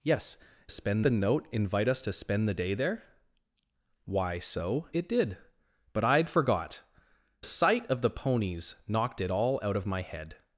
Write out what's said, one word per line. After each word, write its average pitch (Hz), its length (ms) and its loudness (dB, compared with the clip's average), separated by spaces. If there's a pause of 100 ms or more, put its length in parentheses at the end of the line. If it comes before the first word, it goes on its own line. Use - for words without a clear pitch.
"Yes; - 340 -2 (320)
spend 104 360 0
the 131 80 6
note 117 420 2
invite 104 360 2
us 127 140 0
to 101 100 -2
spend 104 360 0
the 101 60 0
day 90 200 -2
there?" 156 300 -2 (1000)
"Why 92 340 0
so 98 520 -4
it 175 160 -4
did! 185 300 0 (560)
But 104 100 0
I'd 151 260 4
forgot; 110 520 0 (600)
sight 240 480 2
of 123 120 0
the 120 80 2
ponies 104 640 -2 (100)
knocked 113 340 -2
it 92 100 0
all 117 320 2
out 104 140 0
of 98 100 -2
my 95 160 -2
head." 78 340 -12 (220)